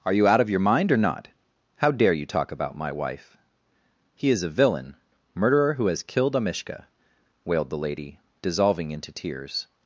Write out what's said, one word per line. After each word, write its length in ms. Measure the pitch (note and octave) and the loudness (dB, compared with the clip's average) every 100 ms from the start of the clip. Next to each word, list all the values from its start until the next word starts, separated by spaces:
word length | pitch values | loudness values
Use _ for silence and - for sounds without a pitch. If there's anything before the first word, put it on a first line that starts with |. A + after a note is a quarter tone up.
"Are 80 | F#2+ | 0
you 140 | G2+ G#2 | 4 6
out 140 | A2+ | 6
of 80 | A2 | 4
your 100 | F#2+ | 2
mind 320 | G2 B2 G3 | 2 2 2
or 60 | B2 | 2
not? 300 | G2+ - - _ _ _ _ _ | 2 -2 -12 _ _ _ _ _
How 140 | D3 | 0
dare 220 | C3 G#2+ | 4 2
you 120 | D#2+ | 2
talk 260 | D2 E2+ C#2+ | -2 -4 -4
about 240 | C#2+ C#2+ C#2 | -6 -6 -6
my 140 | D2+ | -8
wife?" 460 | C#2+ C#2 C#2 - _ _ _ _ _ _ _ _ _ | -6 -6 -8 -16 _ _ _ _ _ _ _ _ _
"He 140 | C#3+ | 0
is 140 | A2 | 0
a 60 | E2+ | 0
villain, 460 | D#2+ C3+ D2+ C2+ - _ _ _ | 2 2 2 -8 -18 _ _ _
murderer 400 | F2+ A2 C#3+ D3 | -2 2 2 0
who 140 | C#3 G#2 | 0 -2
has 160 | E2 | -2
killed 320 | - - C3+ C3+ | -4 -2 0 0
Amishka," 520 | G2+ - - - - _ _ _ _ _ | -2 -6 -10 -14 -16 _ _ _ _ _
wailed 260 | E2+ E2 C#2 | -2 -2 0
the 80 | D#2 | -4
lady, 420 | D2+ D2 C#2+ - _ _ | -4 -6 -10 -16 _ _
dissolving 500 | F#2 E2+ G2 F2 D#2 | -4 2 2 2 -4
into 200 | D#2 - | -8 -12
tears. 560 | - F2 C2+ C#2 - - _ | -10 -8 -8 -8 -10 -12 _